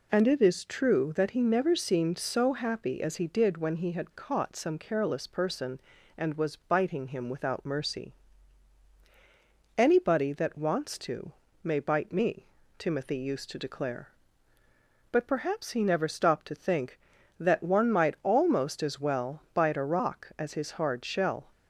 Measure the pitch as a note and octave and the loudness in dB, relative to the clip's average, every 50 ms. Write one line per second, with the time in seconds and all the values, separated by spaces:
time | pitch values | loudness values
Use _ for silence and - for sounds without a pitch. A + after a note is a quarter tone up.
0 | _ _ - G#3 G#3+ B3 D4 C#4+ A#3 F3+ F3+ - - - - - C4+ B3+ G3+ C3 | _ _ 4 4 6 6 6 6 6 6 6 2 -10 -12 -4 0 2 4 4 4
1 | C3 D#3 D3+ - F#3+ G3+ - B3+ A#3+ A3+ A3 A#3 C4 E4 F4 - - - G3 E3+ | 2 0 0 0 0 0 0 0 2 2 2 2 2 2 0 0 2 0 2 2
2 | E3 E3 F3+ - - - - A#3+ A#3+ C4 C4+ B3 A#3+ A3+ A3+ A3 - C3 C3 - | 2 0 -2 -2 -6 -2 0 2 2 2 0 0 -4 -4 -4 -4 -4 -6 -4 -4
3 | - D#3+ - - F3+ D#3+ - A3 A3+ G3+ E3+ E3 D#3+ D#3+ E3 D#3+ F3+ F3 E3 F3 | -4 -6 -4 -4 -6 -2 0 2 2 2 2 0 -2 -2 -2 -2 -4 -4 -4 -4
4 | D#3 - _ - - - C#4 G#3+ C3+ - - - - E3+ D3+ D#3 - - A3 G#3+ | -8 -8 _ -20 -8 -4 -2 -2 -2 -4 -8 -8 -6 -6 -6 -6 -6 -4 -2 -2
5 | G#3+ E3 B2+ C3+ - - _ - F3+ F#3 - - C3 B2+ B2+ C3 _ - - - | 0 -2 -2 -4 -6 -8 _ -4 -4 -4 -4 -6 -6 -6 -6 -10 _ -20 -20 -20
6 | _ _ _ - E3 D#3+ D3 D#3 D#3 D3+ - _ _ _ F3 F#3 F#3+ F3 E3+ C#3 | _ _ _ -6 -4 -4 -2 -2 -4 -4 -4 _ _ _ 0 0 0 -2 -4 -8
7 | C3 B2+ C#3 C3 B2 A#2+ B2+ B2+ - C3+ B2+ - _ C#3 C#3 D3 D3+ - - - | -8 -8 -8 -8 -6 -6 -6 -4 -4 -4 -4 -4 _ -4 -4 -4 -4 -6 -8 -8
8 | - - - _ _ _ - - - _ _ _ _ _ _ _ - _ - _ | -12 -14 -18 _ _ _ -20 -20 -20 _ _ _ _ _ _ _ -20 _ -20 _
9 | - _ _ - - _ _ _ _ _ _ _ _ _ _ - A3+ C#4+ F4 F4+ | -20 _ _ -20 -20 _ _ _ _ _ _ _ _ _ _ 4 6 6 6 6
10 | - - E3 D3+ C#3 C#3 D3 - E3 - - D3 D3+ D#3 E3+ B3+ D4 - - - | 6 4 2 2 2 0 -2 -2 -4 -4 -2 -2 -2 0 0 0 -2 -6 -12 -12
11 | - - B2 A#2 - - - _ _ _ _ _ - E3 D#3 C#3+ C#3+ - D3+ D3+ | -8 -8 -8 -8 -8 -14 -16 _ _ _ _ _ -4 -2 -2 -2 0 0 0 0
12 | - - E3+ F#3 A#3 - - - _ _ _ _ _ _ _ _ - F#3 D#3+ C3+ | 0 -2 -2 0 0 0 -2 -6 _ _ _ _ _ _ _ _ -4 -2 -2 -2
13 | C3 - D3+ C3 C3 C#3 C#3 C3+ - - - D#3+ C#3+ C3 - - D3+ B2+ A#2+ - | -4 -4 -6 -4 -4 -4 -6 -6 -8 -12 -10 -10 -10 -10 -6 -6 -4 -4 -4 -8
14 | - - _ _ _ _ _ _ _ _ _ _ _ _ _ _ _ _ _ _ | -12 -18 _ _ _ _ _ _ _ _ _ _ _ _ _ _ _ _ _ _
15 | _ _ - A#3+ - - C#4 B3 - E4+ G4+ A4+ - - - A#3+ G#3 G3 F3 D#3+ | _ _ 0 0 2 2 -2 -2 0 -4 -4 -4 -8 -6 -2 0 2 2 2 2
16 | D#3 D#3 - - - E3+ D#3 - _ - D3+ - - - F3+ D3+ B2+ - - _ | 2 -2 0 2 4 4 4 2 _ -12 -12 -6 -2 0 0 0 -2 -4 -10 _
17 | _ _ _ _ _ _ _ _ E3+ F3+ E3 - - E3+ F#3 G3+ A#3 A#3+ A3 F3+ | _ _ _ _ _ _ _ _ 2 2 2 2 2 2 2 2 4 4 4 4
18 | E3 D3+ - _ - F#3+ G#3+ C4+ F4+ F4 B3+ D#3 C3 D3 - - D#3 D3 C#3 C3 | 2 2 0 _ 0 2 4 4 4 4 2 2 0 -2 -4 -4 -4 -4 -4 -4
19 | C#3 D3 C#3 B2+ B2 B2+ D3 D#3 _ _ _ F3 E3 D#3 D3+ D3 C#3 C#3 E3 F3+ | -2 -2 0 0 -2 -4 -8 -12 _ _ _ 2 2 2 2 -2 -2 0 0 0
20 | - - - _ - - - - D#3 C#3+ - D#3+ D3 - - - D#3+ C#3+ B2+ B2 | 0 -2 -4 _ -18 -20 -10 -8 -8 -6 -6 -8 -8 -8 -4 -2 -2 -2 -2 -4
21 | - - - F#3+ F#3+ E3+ A#2 - - - _ _ _ | -6 -6 -2 0 0 0 -2 -4 -10 -16 _ _ _